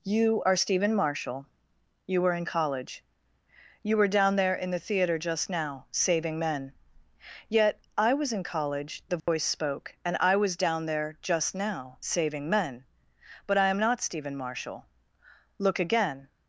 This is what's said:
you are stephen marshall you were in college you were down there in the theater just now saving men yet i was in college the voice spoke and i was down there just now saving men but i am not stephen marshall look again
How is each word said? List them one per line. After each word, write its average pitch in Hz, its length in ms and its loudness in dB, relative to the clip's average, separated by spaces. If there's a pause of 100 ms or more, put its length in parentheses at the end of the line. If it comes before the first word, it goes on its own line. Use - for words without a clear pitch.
you 220 440 2
are 190 80 4
stephen 202 400 2
marshall 143 500 -2 (600)
you 185 160 2
were 180 100 4
in 175 100 -2
college 143 600 -2 (800)
you 214 140 0
were 208 100 6
down 196 280 4
there 190 200 4
in 180 160 -4
the 180 80 0
theater 180 400 2
just 165 280 -2
now 151 440 -4
saving 160 480 0
men 147 340 -2 (720)
yet 214 320 2 (160)
i 226 200 4
was 285 180 -2
in 196 100 -2
college 147 640 -4
the 175 80 0
voice 160 260 0
spoke - 640 -4
and 175 160 0
i 185 160 4
was 202 180 0
down 165 300 0
there 156 360 -2
just 165 320 0
now 165 480 -6
saving 151 480 -2
men 151 360 -2 (640)
but 196 100 2
i 196 120 4
am 196 100 0
not 233 220 0
stephen 143 340 -6
marshall 127 500 -8 (760)
look 196 200 0
again 170 480 -2 (220)